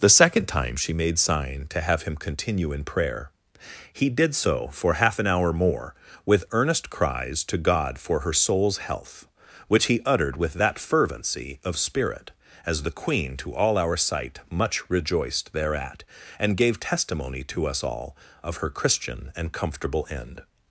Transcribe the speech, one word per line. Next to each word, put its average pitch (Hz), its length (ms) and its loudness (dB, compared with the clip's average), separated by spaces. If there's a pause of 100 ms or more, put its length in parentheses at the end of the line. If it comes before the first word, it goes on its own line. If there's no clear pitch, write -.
The 104 80 8
second 175 380 8
time 62 300 -2
she - 160 -2
made 82 260 2
sign 69 500 0
to 87 100 -4
have 82 240 0
him 76 120 -4
continue 80 560 -2
in 71 120 -4
prayer. 62 460 -2 (640)
He 139 160 0
did 147 240 2
so 65 380 0
for 85 220 2
half 110 260 2
an 104 80 0
hour 90 260 4
more, 80 400 2 (320)
with 101 260 4
earnest 135 380 0
cries 64 540 -2
to - 160 -2
God 78 400 2
for 78 220 0
her 78 120 -2
soul's 98 460 2
health, - 480 -8 (400)
which - 180 6
he 117 180 2
uttered 85 340 2
with 82 180 0
that 101 240 0
fervency 67 840 -2
of 90 140 -4
spirit, - 540 -2 (340)
as 80 160 -2
the 71 80 -4
queen 73 480 -4
to - 160 -8
all 104 240 2
our 87 180 2
sight 64 440 -4 (100)
much 101 400 -2
rejoiced 80 640 -2
thereat, 76 500 -4 (360)
and 104 180 0
gave 120 220 4
testimony 67 640 -4
to 78 240 -2
us 67 160 -4
all 60 320 -6 (260)
of 85 160 -6
her 78 140 -4
christian - 640 -2
and 82 160 -4
comfortable 76 580 -4
end. 60 320 -10 (280)